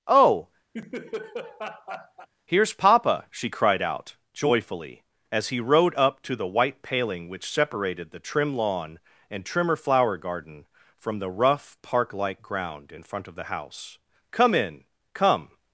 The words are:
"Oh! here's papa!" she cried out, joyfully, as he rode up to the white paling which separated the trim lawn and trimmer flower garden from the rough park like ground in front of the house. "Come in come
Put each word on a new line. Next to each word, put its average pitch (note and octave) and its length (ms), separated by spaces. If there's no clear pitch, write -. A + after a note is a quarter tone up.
"Oh! D3 420
here's G#3 280
papa!" G3 560
she - 180
cried G2 360
out, - 320
joyfully, F#2+ 680
as A2 180
he B2 100
rode D3+ 340
up C3+ 300
to C3 120
the G#2 120
white A#2+ 340
paling G2 480
which F#2 180
separated F#2+ 600
the - 100
trim D3 360
lawn F2+ 420
and G2 160
trimmer F3 300
flower B2+ 420
garden D#2 480
from G#2+ 220
the F#2+ 100
rough B2 540
park B2 280
like G2 300
ground D#2+ 500
in D#2+ 120
front G2 240
of E2 80
the F2+ 180
house. - 460
"Come A#3 240
in E2 300
come B2+ 380